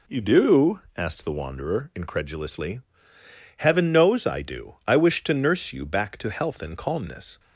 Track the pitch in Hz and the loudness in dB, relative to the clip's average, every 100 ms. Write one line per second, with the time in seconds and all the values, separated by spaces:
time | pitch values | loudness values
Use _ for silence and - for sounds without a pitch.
0 | _ 131 98 151 262 147 156 214 _ - | _ -6 4 4 6 6 4 0 _ -6
1 | 85 - - 73 67 67 71 104 143 - | -4 -4 -6 -6 -6 -8 -4 -4 -4 -12
2 | 85 - 71 78 76 - 78 123 _ _ | -6 -6 -6 -8 -6 -6 -6 -8 _ _
3 | _ _ - - - - 156 165 170 160 | _ _ -20 -20 -20 0 2 2 4 6
4 | 175 240 - 71 73 64 50 _ - 135 | 6 4 -2 -4 -8 -12 -14 _ 2 4
5 | 165 - - 143 139 180 - 131 73 98 | 4 2 -2 0 0 0 -4 -6 -4 -4
6 | 104 - 110 - 156 - 78 85 - 160 | -4 -6 -8 -4 -6 -6 -12 -6 -4 -4
7 | 101 - - - _ | -6 -10 -12 -12 _